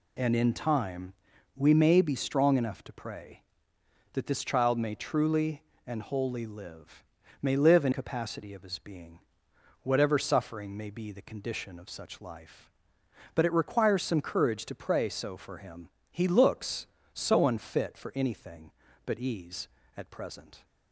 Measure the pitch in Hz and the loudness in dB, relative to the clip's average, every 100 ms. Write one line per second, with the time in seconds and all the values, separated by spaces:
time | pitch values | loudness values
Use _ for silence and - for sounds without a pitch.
0 | _ - 123 117 120 113 156 147 98 90 | _ -2 2 4 2 2 2 2 0 -6
1 | 92 - _ _ _ 131 143 156 156 175 | -10 -14 _ _ _ 0 4 6 8 6
2 | 165 131 - 143 143 135 117 95 - - | 4 -2 -2 2 4 4 0 -6 -14 -12
3 | 113 98 78 - _ _ _ _ _ _ | -12 -12 -14 -20 _ _ _ _ _ _
4 | _ - - 139 - 131 120 120 113 104 | _ -6 -2 -4 0 2 2 2 -2 -6
5 | - 156 156 156 156 151 _ _ - 113 | -2 0 2 2 0 -6 _ _ -8 -8
6 | - 135 131 123 113 104 92 80 76 - | -4 -2 -2 -4 -8 -10 -12 -14 -20 -20
7 | _ _ _ - 139 135 151 175 143 127 | _ _ _ -4 -2 4 8 8 6 -2
8 | - 123 113 - 104 98 92 - 104 92 | -4 -6 -6 -8 -12 -14 -12 -14 -12 -14
9 | 82 82 _ _ _ _ _ _ 127 131 | -14 -18 _ _ _ _ _ _ 0 4
10 | 147 143 - 135 - 110 101 101 107 107 | 4 2 2 0 0 -10 -8 -8 -8 -8
11 | 107 98 - 110 110 113 - 87 90 - | -10 -10 -12 -8 -6 -8 -10 -14 -14 -14
12 | 87 - 95 82 82 - _ _ _ _ | -14 -14 -12 -14 -16 -20 _ _ _ _
13 | _ - - - 165 165 156 - 214 190 | _ -20 -4 0 2 2 0 2 4 2
14 | - 160 - 196 135 110 - 127 - 160 | 2 0 0 0 2 0 -8 -10 -2 0
15 | 110 - 110 92 - 90 95 85 85 _ | 0 -4 -8 -10 -12 -12 -12 -14 -16 _
16 | _ - 180 185 240 85 - - - _ | _ -2 2 6 6 4 -8 -10 -12 _
17 | _ - - 214 147 117 - 147 98 - | _ -10 2 4 4 2 -2 -2 -2 -8
18 | 110 135 131 107 92 82 78 _ _ _ | -8 -2 -2 -2 -12 -16 -18 _ _ _
19 | - 110 127 107 87 87 - _ _ - | -6 -4 -2 -4 -8 -12 -14 _ _ -14
20 | 95 - 95 - 78 - _ _ _ | -12 -10 -10 -12 -20 -20 _ _ _